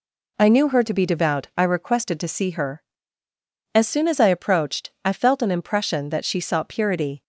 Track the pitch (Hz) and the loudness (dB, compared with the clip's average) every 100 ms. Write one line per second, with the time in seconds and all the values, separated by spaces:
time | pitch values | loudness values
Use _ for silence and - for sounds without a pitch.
0 | _ _ _ - 214 240 294 254 233 190 | _ _ _ 2 4 6 4 2 0 0
1 | 180 160 160 143 - - 180 175 - 240 | 0 0 0 0 -4 -2 0 -2 -2 -4
2 | - 160 170 - 185 170 139 143 _ _ | -2 -4 -6 -4 -4 -2 -6 -6 _ _
3 | _ _ _ _ _ _ _ 226 226 285 | _ _ _ _ _ _ _ 0 0 0
4 | 330 294 208 175 - 180 147 - - _ | 0 2 2 2 0 0 0 -8 -12 _
5 | 196 190 247 269 208 175 - 208 - 151 | -6 0 0 2 0 -2 -2 -4 -2 -6
6 | 143 156 - 185 - 165 - - 208 175 | -4 -6 -4 -6 -4 -4 -4 -4 -2 0
7 | 147 143 | -4 -4